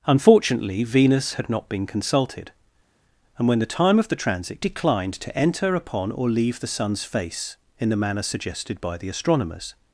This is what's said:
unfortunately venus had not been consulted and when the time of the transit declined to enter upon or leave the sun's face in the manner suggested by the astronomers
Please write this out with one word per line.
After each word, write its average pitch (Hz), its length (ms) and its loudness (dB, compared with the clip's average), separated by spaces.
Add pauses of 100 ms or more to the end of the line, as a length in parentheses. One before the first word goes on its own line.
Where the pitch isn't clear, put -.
unfortunately 135 760 4
venus 135 520 4
had - 140 -6
not 113 200 -2
been 98 160 -2
consulted 110 640 -2 (880)
and 117 100 2
when 120 120 4
the 113 60 0
time 190 340 4
of 214 80 0
the - 80 -2
transit 92 480 -4
declined 104 540 -2
to - 220 -10
enter 175 380 0
upon 104 380 -4
or 123 180 -2
leave 117 300 0
the 117 80 -8
sun's 104 360 -4
face - 520 -8 (240)
in 113 100 0
the 110 60 0
manner 104 260 -2
suggested - 580 -8
by 87 160 -6
the 95 120 -10
astronomers 95 680 -2 (200)